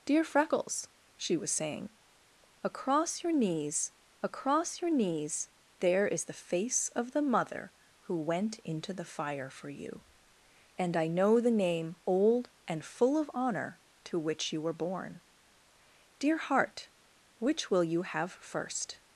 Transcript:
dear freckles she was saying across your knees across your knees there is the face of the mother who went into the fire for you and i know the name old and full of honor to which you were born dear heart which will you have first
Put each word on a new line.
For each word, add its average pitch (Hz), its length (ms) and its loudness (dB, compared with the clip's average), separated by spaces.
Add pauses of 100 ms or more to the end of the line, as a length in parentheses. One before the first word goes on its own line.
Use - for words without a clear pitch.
dear 311 200 4
freckles - 640 0 (280)
she - 220 -2
was 151 140 -2
saying 156 400 -4 (720)
across 294 580 0
your 339 100 0
knees 170 600 0 (300)
across 285 580 -2
your 349 100 -2
knees 170 600 0 (300)
there 190 280 4
is - 180 -2
the - 80 -12
face - 560 -2
of 240 220 -4
the 302 100 0
mother - 520 0 (280)
who 175 200 -2
went 175 380 -2
into 160 340 -6
the 180 120 -6
fire 143 440 -6
for - 200 -14
you - 340 -12 (760)
and 175 180 0
i 160 120 2
know 190 320 6
the 240 120 4
name 170 440 2 (100)
old 220 460 4 (160)
and 160 180 -4
full 269 320 2
of 302 160 -2
honor 226 480 -2 (220)
to - 160 -2
which 156 340 -2
you 156 80 -2
were 165 120 -2
born 170 480 -6 (1000)
dear 311 180 2
heart - 520 0 (500)
which 285 320 0
will 180 120 6
you 165 200 0
have 175 280 -4
first - 720 -8 (140)